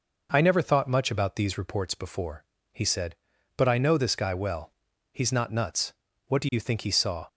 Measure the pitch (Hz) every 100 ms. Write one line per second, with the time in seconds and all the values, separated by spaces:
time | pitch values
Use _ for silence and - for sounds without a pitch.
0 | _ _ _ 139 175 180 - 143 131 127
1 | - 107 98 - 101 95 - 104 92 -
2 | 92 - 85 76 _ _ _ - 104 101
3 | 87 - _ _ _ - 127 120 139 160
4 | 120 - 98 90 98 82 80 _ _ _
5 | _ - 120 127 117 113 95 - - _
6 | _ _ _ 135 139 120 - 113 104 -
7 | 107 85 -